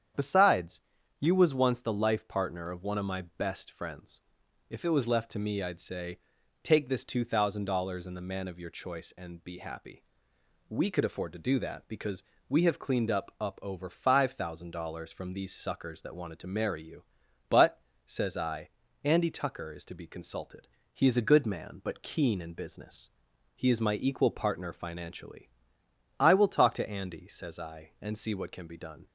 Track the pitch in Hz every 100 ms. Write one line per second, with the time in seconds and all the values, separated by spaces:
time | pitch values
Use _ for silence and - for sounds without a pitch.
0 | _ - 139 190 196 107 85 - _ _
1 | _ _ 147 185 170 135 127 120 - 104
2 | 107 110 - 98 90 87 85 90 98 104
3 | 98 92 85 - 92 92 - _ 85 73
4 | - - _ _ _ _ _ 117 170 156
5 | 117 117 110 113 104 101 92 85 - 90
6 | 87 90 _ _ _ _ - 156 131 127
7 | - 123 120 110 104 104 101 95 92 92
8 | 90 90 90 95 92 87 85 - 95 85
9 | - - 90 85 87 87 92 62 - -
10 | _ _ _ _ _ _ _ 113 196 156
11 | 110 - 87 82 98 135 85 78 _ 107
12 | 107 95 _ _ _ 147 175 147 - 127
13 | 113 101 - _ 101 - 98 92 90 -
14 | 131 135 131 - 87 82 87 82 82 82
15 | 80 - 92 92 95 - - 87 85 80
16 | - 90 85 80 92 101 110 80 80 80
17 | _ _ _ _ _ 120 160 - _ _
18 | - - 101 90 80 78 85 _ _ _
19 | 143 165 170 - 139 - 80 76 - 85
20 | 85 90 - 92 76 - _ _ _ -
21 | 135 120 113 151 117 90 - - - -
22 | - - 135 95 85 85 85 - - -
23 | - _ _ _ _ _ 127 113 110 107
24 | 135 131 127 - 107 92 90 - 85 85
25 | 85 - - - - _ _ _ _ _
26 | _ _ 143 196 208 - 120 - 104 101
27 | 95 85 90 - 87 82 82 80 78 _
28 | 104 107 113 98 87 - 82 85 82 76
29 | -